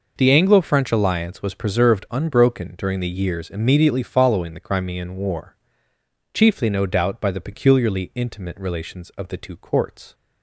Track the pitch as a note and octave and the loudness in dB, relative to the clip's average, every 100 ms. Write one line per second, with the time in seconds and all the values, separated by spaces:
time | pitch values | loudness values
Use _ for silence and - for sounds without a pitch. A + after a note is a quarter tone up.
0 | _ - C3 C#3+ F#3+ G3+ - C#3+ C3+ A2+ | _ 0 4 4 6 4 4 -2 0 0
1 | G2 F2 E2+ - G2+ - G#2+ G#2 A#2+ G#2 | 2 0 -6 -6 -8 -4 -4 2 4 2
2 | - B2 D#3+ B2 B2 - E2+ F#2 G2 F#2+ | -2 -4 0 4 4 2 -12 -6 -4 -2
3 | F2+ F2+ F#2+ E2+ D#2+ G2+ A#2 C#3+ D#3 A#2+ | -4 -2 -2 -2 -6 -2 2 4 2 0
4 | - C3 B2+ G2+ E2 E2 _ F#2+ F#2 F2+ | -2 2 2 2 -2 -10 _ -2 -2 -6
5 | F2 F#2 G2 E2+ - _ _ _ _ _ | -8 -6 -4 -4 -8 _ _ _ _ _
6 | _ _ _ - A3 - A2+ G2+ F#2+ F#2 | _ _ _ 2 2 2 -2 0 0 0
7 | F2+ G2 G2+ F#2 - - C3+ C3+ A#2 F#2+ | -2 -2 -4 -4 -10 0 2 4 2 -2
8 | F2+ - A#2+ - F2+ D#2+ F#2+ E2+ D#2+ F2+ | -6 -6 -8 -8 -10 -6 -6 -6 -8 -12
9 | E2+ - F#2+ F2 - A2 - C#3 - - | -14 -12 -10 -10 -10 -16 -2 -2 -2 -10
10 | - _ _ _ | -20 _ _ _